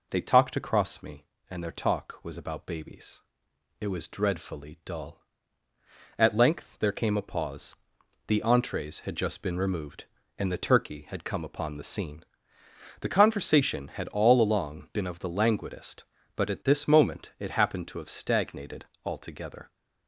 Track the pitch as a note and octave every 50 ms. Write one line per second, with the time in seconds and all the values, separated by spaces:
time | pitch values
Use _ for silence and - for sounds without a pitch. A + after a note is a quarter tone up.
0 | _ _ - - - - - B2+ C3+ - - - - - - G#2+ F#2+ - - -
1 | - D2+ D2 - _ _ _ _ _ _ F#2 F2+ E2+ E2+ - - - A2+ F2+ D#2+
2 | - - - - - E2+ D#2+ D#2+ D#2 E2 D#2+ D#2 _ - F2 D#2+ D2+ - - -
3 | - - - - _ _ _ _ _ _ _ _ _ _ _ _ G#2+ G#2 F#2+ F2
4 | - - - - G#2 G2+ F#2+ E2 - - E2 D2 C#2+ D2+ D#2 _ _ - F2 D#2+
5 | D2 - - _ _ _ _ _ _ _ _ _ _ _ _ _ _ _ - -
6 | - - _ - A2+ - G#2 A2 A#2+ C#3 E3+ - - - - _ - G#2 - -
7 | A#2 G#2+ G#2 - - - - F2 D#2+ C#2+ C#2 D2 - - - _ _ _ _ _
8 | _ _ _ _ _ - A2 G#2+ - A2 A#2+ B2 - - - E2+ D2 D2+ D2+ -
9 | - G2+ F2 - F#2 E2+ - - - F2+ E2+ F2+ F#2+ G2 F#2 E2 D2+ D2 - -
10 | - _ _ _ _ _ _ - G2 F#2 F2+ F2 - - C3 B2 - - D#2 D2
11 | D2 - G2 E2+ - - - F2 D#2+ - - - E2+ D2+ D2+ D2 D2 - - -
12 | F#2 D2+ D2 D2+ - _ _ _ _ _ _ _ - - - - - - - -
13 | - - - F#3 G#3 A3 G#3+ G3+ - - - D3 C3 - - C#2+ C#2 - - -
14 | F#2+ - - G#2 G#2+ A#2 B2+ B2 A2+ G#2 G#2+ G2 D#2+ D2 D2+ D#2 - _ _ G#2+
15 | F#2 F2+ F2 - - F2+ E2+ G2 G#2+ A#2 A2 - D#2 D2 - - - - - -
16 | - _ _ _ _ _ _ - G2+ - G2 - _ C3 D3 - - - D3 D#3
17 | C3 E2+ D#2 - - - _ _ G#2 F#2+ - - G#2+ - - F#2 F2 - - E2+
18 | D#2 - - - - - A#2 A2 F#2 - - D2 C#2+ C#2 - C#2+ - _ _ _
19 | _ F#2+ E2 D2 - - D#2 D#2 E2+ D2+ - - - _ _ _ _ _ _ _
20 | _